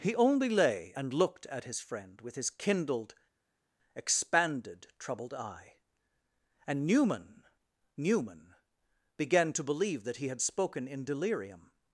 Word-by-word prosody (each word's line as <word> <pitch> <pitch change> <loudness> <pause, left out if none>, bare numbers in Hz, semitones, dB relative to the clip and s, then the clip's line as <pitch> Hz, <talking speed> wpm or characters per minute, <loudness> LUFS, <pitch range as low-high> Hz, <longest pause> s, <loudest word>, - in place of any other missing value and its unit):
He 200 +5 0
only 265 +2 +5
lay 215 -4 +3
and 135 -1 -5
looked 180 +3 +1
at - - -8
his - - -5
friend 95 +1 -11
with 120 +3 -12
his 130 -3 0
kindled, 155 - -1 0.8
expanded, 145 - +2
troubled - - -8
eye, - - -11 0.9
and 145 +1 -1
Newman 245 +1 +2 0.5
Newman 110 - -1 0.6
began 160 0 +4
to 160 - 0
believe 150 - -1
that 120 -1 -4
he 135 +2 -4
had 130 -2 -4
spoken 180 -9 -1
in 135 -1 -8
delirium. 140 - -4
145 Hz, 130 wpm, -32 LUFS, 120-190 Hz, 0.9 s, only